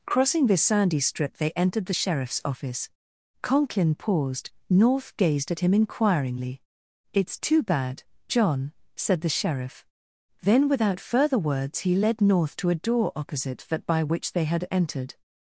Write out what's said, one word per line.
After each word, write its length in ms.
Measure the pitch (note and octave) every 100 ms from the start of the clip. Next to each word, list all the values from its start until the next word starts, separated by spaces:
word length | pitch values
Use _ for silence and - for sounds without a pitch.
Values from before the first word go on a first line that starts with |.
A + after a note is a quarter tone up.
Crossing 420 | - C4 C4 E4 B3
this 160 | F#3
sandy 380 | - G#3 G3 D#3
strip 380 | - - C#3+ -
they 140 | D#3
entered 340 | - F#3 A3 F#3
the 80 |
sheriff's 500 | G3 - D3+ B2+ -
office. 440 | D3+ C3 C3 B2 - _ _ _ _ _
Conklin 540 | - C#4 C#4+ G#3 E3
paused; 560 | D3+ - F3+ C3+ C3 - - _
North 460 | F#3 A#3 C4 - -
gazed 340 | F3 D3 -
at 80 | E3+
him 120 | F3
inquiringly. 880 | G3+ G#3+ - A3 E3 C3 B2 B2+ C3 _ _ _ _ _
"It's 260 | G3+ F#3+ -
too 240 | - D#4
bad, 400 | A3 D3 B2+ C3 _ - -
John," 460 | A#3+ G3 C3+ C#3 _ -
said 280 | - - E3+
the 120 | E3
sheriff. 520 | - F#3 C3+ B2+ - _ _ _ _ _ _
Then 260 | - B3 C#4+
without 320 | C4+ G#3 F3+
further 380 | - A#3+ D4 A#3+
words 400 | D#3 C3+ C#3+ -
he 160 | F#3
led 260 | F#3 G#3+ A3+
North 340 | G3+ F#3 D#3 -
to 120 | F3
a 60 |
door 360 | E3 - A#3+ G#3
opposite 500 | - D3 C#3 C3+ B2+ -
that 180 | D#3 -
by 160 | D#3+
which 300 | D3 E3 -
they 120 | F3
had 220 | D#3 E3+ F3
entered. 440 | F#3 E3 C3+ B2+ - _ _